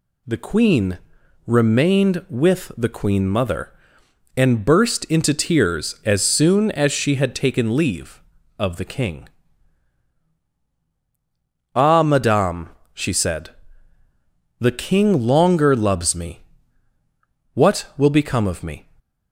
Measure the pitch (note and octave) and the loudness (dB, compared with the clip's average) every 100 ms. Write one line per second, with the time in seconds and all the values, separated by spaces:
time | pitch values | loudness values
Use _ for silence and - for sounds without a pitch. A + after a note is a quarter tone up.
0 | _ _ - A2+ - G#3 A#3 C#3+ F#2+ F2 | _ _ -8 -8 -2 2 2 2 0 -6
1 | _ _ _ _ - A#2+ A2+ A2+ E3+ G3 | _ _ _ _ 0 2 4 4 2 2
2 | G3 F3 - A#2+ E3+ F#3 - - A#2 - | 2 -2 -6 0 0 0 -6 -6 -6 -4
3 | G#2 G2+ F#2+ G#2 B2+ D2 - _ _ _ | -2 0 0 -2 -2 -4 -8 _ _ _
4 | _ _ _ - C3 A#2 G2+ E3+ A#3 - | _ _ _ 0 2 2 2 2 2 -2
5 | - D#3+ D3+ C#3+ - E3 F#2 E2 - - | -2 0 0 -2 0 2 2 -2 -8 -6
6 | A2 G2+ - - D#3 G3+ A3 - C#3+ - | -2 0 0 2 2 2 0 0 -2 -2
7 | - C3+ C3 - C3+ B2+ A2+ B2+ E3 E2 | -2 -2 -2 -2 -2 -2 -2 0 -2 -4
8 | C2 - _ _ _ - G2+ E2+ F#2 - | -12 -20 _ _ _ -8 -6 -6 -10 -6
9 | A2+ D2 A#1 _ _ _ _ _ _ _ | -6 -8 -18 _ _ _ _ _ _ _
10 | _ _ _ _ _ _ _ _ _ _ | _ _ _ _ _ _ _ _ _ _
11 | _ _ _ _ _ _ _ A#2+ C#3+ E3 | _ _ _ _ _ _ _ 0 2 4
12 | D#3 C#3+ A#2 G#2 F#2 E2+ E2 - _ - | 4 2 2 2 0 -4 -12 -18 _ -10
13 | - F2+ F2+ D#2 D#2 - - - _ _ | -6 -4 -4 -6 -10 -20 -20 -20 _ _
14 | _ _ _ _ _ _ A#2 A#2+ - F#3+ | _ _ _ _ _ _ -4 -2 -2 0
15 | G#3 E3 A2+ C#3+ F3+ F3 D3 B2+ G#2 F#2 | 2 2 2 2 4 4 2 2 0 0
16 | E2+ E2+ E2+ - - _ _ _ _ _ | -2 -4 -10 -14 -20 _ _ _ _ _
17 | _ _ _ _ _ - E3+ - - - | _ _ _ _ _ 2 2 2 -10 -2
18 | C#3+ D3 D3 B2 G2+ F2 E2+ D2 _ _ | 2 2 0 -2 -2 -4 -10 -12 _ _
19 | _ _ _ | _ _ _